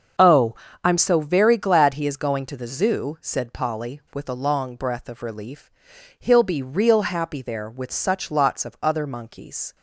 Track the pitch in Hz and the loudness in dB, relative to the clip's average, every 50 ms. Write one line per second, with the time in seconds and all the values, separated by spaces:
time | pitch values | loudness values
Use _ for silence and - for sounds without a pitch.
0 | _ _ _ - 185 180 160 139 120 113 - - - - - _ - 175 175 170 | _ _ _ 6 6 8 8 6 4 2 -4 -10 -20 -20 -20 _ 0 2 2 2
1 | - - 180 160 151 147 175 185 208 226 240 208 - 196 180 160 151 143 131 147 | 2 2 2 0 2 2 2 4 4 4 4 2 2 2 4 6 6 4 2 0
2 | 147 143 139 - - 143 139 139 135 - 147 120 123 117 135 139 185 240 196 107 | -4 -4 -4 -2 -2 -2 -2 -2 -4 -8 -10 -10 -10 -10 -2 0 0 0 0 -2
3 | 107 139 156 _ - - - 139 123 117 - - 139 120 113 110 120 120 139 147 | -4 -6 -8 _ -12 -6 -6 -6 -6 -6 -6 -6 -4 -4 -4 -6 -8 -10 -10 -14
4 | _ _ - 143 143 - 127 123 135 143 147 139 131 127 123 120 131 127 120 120 | _ _ -10 -8 -6 -6 -8 -4 -2 -2 -2 -2 -4 -6 -8 -6 -4 -4 -4 -4
5 | - - 120 - 120 117 107 107 104 117 143 - _ _ _ _ _ _ - - | -8 -14 -12 -8 -8 -8 -8 -8 -10 -10 -12 -16 _ _ _ _ _ _ -20 -20
6 | - - _ _ - - 247 240 226 185 175 143 131 131 139 180 226 233 226 220 | -20 -20 _ _ 2 4 6 6 6 4 0 -4 -4 -2 -2 2 4 4 4 4
7 | 196 151 185 170 165 - - 139 120 - 113 107 107 110 117 131 127 - - - | 2 -2 -2 -4 -4 -4 -6 -8 -6 -6 -6 -6 -8 -10 -8 -10 -10 -8 -8 -6
8 | - - 190 - - - 151 151 139 - - - - 113 _ _ - 156 151 156 | -2 -2 -2 -2 -4 -2 0 2 2 2 0 -4 -12 -12 _ _ -2 -2 -2 -2
9 | 151 143 127 120 113 110 - - 117 - 143 - - - _ _ | -4 -6 -8 -10 -12 -14 -16 -18 -18 -14 -12 -12 -12 -12 _ _